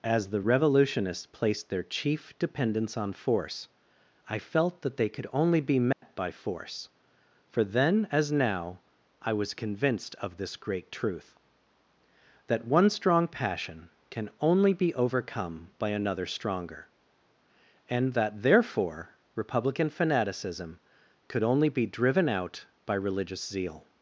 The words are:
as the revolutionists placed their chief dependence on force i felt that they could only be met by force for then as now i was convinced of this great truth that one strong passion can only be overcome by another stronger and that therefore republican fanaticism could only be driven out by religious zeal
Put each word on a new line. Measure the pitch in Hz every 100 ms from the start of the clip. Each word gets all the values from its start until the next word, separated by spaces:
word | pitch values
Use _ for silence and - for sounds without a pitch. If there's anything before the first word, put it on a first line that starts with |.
as | 117 113 95
the | 104
revolutionists | 98 127 151 139 135 - 95 87 -
placed | - 113 107 -
their | 95
chief | 85 - 143 151 - -
dependence | 170 - 117 107 110 120
on | 101
force | 95 - 110 78 - - _ _ _ _ _ -
i | 110
felt | - 160 175 180
that | 135 127
they | 107
could | - -
only | 139 170 170
be | 139 135
met | 123 - - -
by | 90
force | - - 85 - - - _ _ _ _ _ _
for | - 101
then | 113 143 214 208
as | 147 147
now | 147 120 92 85 90 _ _ _ _
i | -
was | 107 104
convinced | - 107 101 139 110 - -
of | 95 90
this | 95 -
great | - 95 -
truth | - 113 82 - _ _ _ _ _ _ _ _ _ _ _ -
that | 117 117
one | 151 202
strong | - 190 170 170
passion | - 110 87 - 82 87 _ _
can | - 107 _
only | 156 185 196
be | 185 175
overcome | 131 123 127 123 117 87 82 85 _
by | 107
another | 104 104 92 90
stronger | - 107 92 85 80 - _ _ _ _ _ _ _ _ _ -
and | 123 131
that | 123 107 104
therefore | 120 214 233 - 90 76 85 _ _
republican | - - 127 127 135 156
fanaticism | - 165 139 101 95 98 87 82 82 _ _ _ _ _
could | 120
only | 110 135 151
be | 127 110
driven | 98 123 147 160
out | 98 90 - - _ -
by |
religious | 101 98 95 92 92
zeal | - 98 90 78 _ _